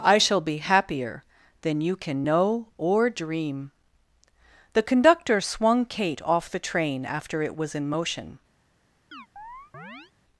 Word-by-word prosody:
I 195 +2 +8
shall 205 -3 +5
be 155 -1 -4
happier 160 - 0 0.4
than 155 -2 -2
you 175 +4 -1
can 145 -7 -5
know 195 +9 +1
or 205 +9 +2
dream." 155 - -6 1.0
The 220 - +3
conductor 260 - +5
swung 230 +5 +2
Kate 190 - -4
off 170 +1 0
the 190 - -5
train 155 -8 -3
after 150 +2 -5
it 150 - -4
was 155 -1 -6
in 145 -1 -4
motion. 165 +3 -5
170 Hz, 125 wpm, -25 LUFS, 150-210 Hz, 1.0 s, I